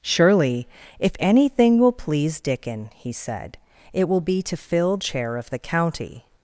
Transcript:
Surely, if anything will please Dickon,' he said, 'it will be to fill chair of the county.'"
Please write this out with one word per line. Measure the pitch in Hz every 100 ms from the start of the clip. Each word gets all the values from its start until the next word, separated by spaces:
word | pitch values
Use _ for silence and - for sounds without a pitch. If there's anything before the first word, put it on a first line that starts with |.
Surely, | - - 175 202 135 123 120 - - -
if | 190 -
anything | 180 240 285 - 233 233
will | 247
please | 240 - 151 151 156
Dickon,' | - 127 - 110 107
he | _ 123
said, | 117 - 104 - - _ _ -
'it | 185 175
will | 185
be | 165 185
to | - 175
fill | - 170 180 196
chair | - 139 117 120
of | 120
the | 123
county.'" | - 170 170 - 90 73 _ _